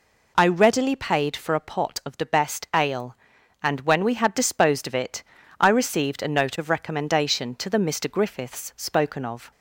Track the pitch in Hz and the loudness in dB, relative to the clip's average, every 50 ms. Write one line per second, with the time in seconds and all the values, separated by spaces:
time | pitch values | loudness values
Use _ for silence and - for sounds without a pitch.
0 | _ _ _ _ _ _ _ - 175 180 180 170 208 226 233 254 262 269 269 - | _ _ _ _ _ _ _ 4 4 4 6 6 6 6 6 4 0 0 -2 -4
1 | - - 185 151 147 147 - - - - 160 156 _ - - 185 - - - - | -2 -2 0 0 0 -2 -4 -6 -4 -2 -2 -2 _ -4 -4 -4 -4 -4 -6 -10
2 | _ 143 - - 156 - - 151 147 - - - - _ - 165 147 143 135 123 | _ -12 -8 -8 -4 0 2 0 2 0 -6 -12 -8 _ 0 0 2 2 -2 -4
3 | 123 123 - _ _ _ _ _ _ _ _ _ - 147 143 135 131 160 156 165 | -8 -10 -14 _ _ _ _ _ _ _ _ _ -2 -2 -2 0 2 2 2 4
4 | 185 226 247 226 226 214 202 - 247 - - - 180 151 143 135 - 135 120 127 | 2 -2 0 0 0 0 0 0 -2 -2 2 2 4 4 4 0 -4 -6 -4 -4
5 | 127 - - - - _ _ - - - - _ - 196 214 247 254 - - 170 | -6 -6 -10 -14 -16 _ _ -20 -20 -20 -2 _ 4 4 4 4 2 0 0 0
6 | 143 139 139 - - 151 151 143 135 135 - - 151 151 165 160 - - 160 147 | 0 -2 -2 -4 -6 -2 0 0 0 0 -2 -8 -2 -2 -2 -2 -2 -6 -6 -4
7 | 147 151 165 156 147 143 - - 131 120 123 - - 190 220 220 190 151 147 - | -2 0 2 2 2 0 -2 -4 -4 -8 -8 -8 -6 -2 0 2 2 0 -2 -4
8 | - 143 - 196 208 202 - - 127 120 - - - - _ - - - - 160 | -6 -4 -2 -2 -2 -2 -4 -12 -12 -10 -12 -14 -14 -14 _ -12 -12 -2 0 0
9 | 151 - - 143 131 117 117 117 - - _ _ | 0 0 -4 -8 -8 -8 -8 -10 -14 -20 _ _